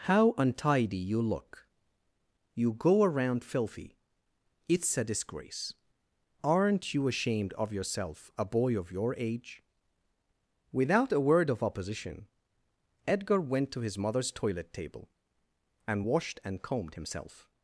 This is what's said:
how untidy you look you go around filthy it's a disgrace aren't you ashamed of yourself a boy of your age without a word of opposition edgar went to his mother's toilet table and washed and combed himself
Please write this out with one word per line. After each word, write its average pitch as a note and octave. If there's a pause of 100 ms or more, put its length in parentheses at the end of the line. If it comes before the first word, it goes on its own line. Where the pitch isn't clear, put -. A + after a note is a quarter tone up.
how A3
untidy B2+
you G2
look - (880)
you A#2+
go F3
around B2+
filthy - (680)
it's F3
a B2
disgrace - (680)
aren't F#3
you C#3
ashamed A2
of A2
yourself F#2+
a A2
boy A#2
of F#2
your G#2
age A#2 (1120)
without E3
a D3
word D3
of A2
opposition G2+ (800)
edgar G3
went C3+
to B2+
his G#2+
mother's A2
toilet F2+
table - (800)
and G#2
washed C3+
and G2
combed G2
himself - (140)